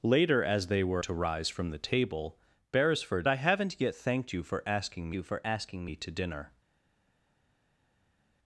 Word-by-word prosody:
Later, 130 +10 +6
as 100 -2 +1
they 100 -1 +3
were 90 -1 0
to 90 - -3
rise 80 -2 -1
from 90 -4 -4
the 75 - -7
table 80 - -1 0.3
Beresford 135 - +3
I 135 - +7
haven't 180 +6 +2
yet 125 - +1
thanked 125 -1 -2
you 85 -4 -4
for - - -4
asking 95 -5 -3
you 95 -2 -4
for - - -5
asking 110 -5 -4
me 80 -3 -7
to 90 - -8
dinner." 80 -5 -6
95 Hz, 165 wpm, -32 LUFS, 85-125 Hz, 0.3 s, I